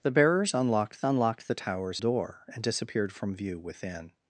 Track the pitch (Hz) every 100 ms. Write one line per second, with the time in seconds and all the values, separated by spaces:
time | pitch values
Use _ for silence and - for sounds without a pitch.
0 | 143 135 147 180 202 127 127 110 107 -
1 | 135 135 113 110 - 117 - 92 95 90
2 | 113 120 87 - - 120 113 - 117 117
3 | 104 - 104 95 101 87 87 - 95 87
4 | 82 _